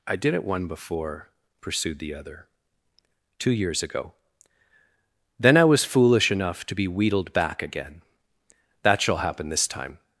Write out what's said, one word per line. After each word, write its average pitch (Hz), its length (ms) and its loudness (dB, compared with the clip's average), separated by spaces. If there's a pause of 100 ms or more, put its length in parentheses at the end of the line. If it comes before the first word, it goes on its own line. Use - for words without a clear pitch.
"I 104 100 -2
did 135 180 0
it 175 100 -4
one 92 240 -4
before," 80 640 -8 (300)
pursued - 380 -6
the 76 140 -10
other, 73 340 -16 (920)
"two 127 120 0
years 95 300 -2
ago. - 320 -8 (1300)
Then 135 180 8
I 165 60 8
was 151 200 6
foolish 123 480 4
enough 95 360 -4
to - 80 -8
be 98 120 -2
wheedled 98 460 -2
back 82 300 -2
again. 73 400 -12 (800)
That 101 180 6
shall 90 160 0
happen 85 320 -6
this 78 180 -2
time." 69 320 -12 (200)